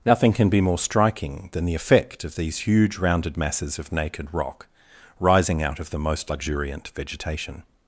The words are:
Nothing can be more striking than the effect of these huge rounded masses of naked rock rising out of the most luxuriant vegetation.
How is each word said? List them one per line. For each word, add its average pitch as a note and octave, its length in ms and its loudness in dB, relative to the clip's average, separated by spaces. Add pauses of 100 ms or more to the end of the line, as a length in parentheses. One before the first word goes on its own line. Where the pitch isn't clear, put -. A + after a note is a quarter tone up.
Nothing A#2 300 4
can G2+ 160 4
be G2+ 120 4
more F2+ 180 2
striking F#2 720 -2
than E2+ 140 -4
the E2+ 100 0
effect - 480 2
of D#2+ 120 -10
these D#2+ 300 -6
huge G#2+ 320 2
rounded F2 400 0
masses D2+ 400 -4
of - 140 -10
naked D#2 420 -4
rock D2 340 -6 (520)
rising F#2 420 4
out D2 180 -4
of D#2 120 -10
the D#2 80 -4
most D#2 320 -2
luxuriant C#2+ 640 -6
vegetation. - 720 -10 (220)